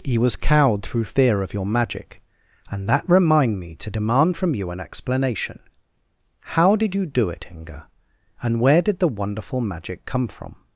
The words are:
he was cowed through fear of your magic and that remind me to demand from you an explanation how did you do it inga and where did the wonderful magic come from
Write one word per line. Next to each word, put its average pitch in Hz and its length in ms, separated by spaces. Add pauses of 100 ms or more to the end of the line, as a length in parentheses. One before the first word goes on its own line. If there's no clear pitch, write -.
he 123 140
was 120 180
cowed 135 480
through 117 220
fear 113 360
of 95 120
your 101 120
magic 110 560 (480)
and 98 180
that 120 200
remind 156 520
me 87 160
to - 160
demand 117 460
from 175 180
you 95 160
an 90 80
explanation 127 800 (840)
how 180 340
did 202 200
you 196 100
do 120 240
it 82 220
inga 80 360 (540)
and 117 180
where 143 220
did 180 180
the 180 80
wonderful 104 540
magic 90 440
come 127 220
from - 280 (200)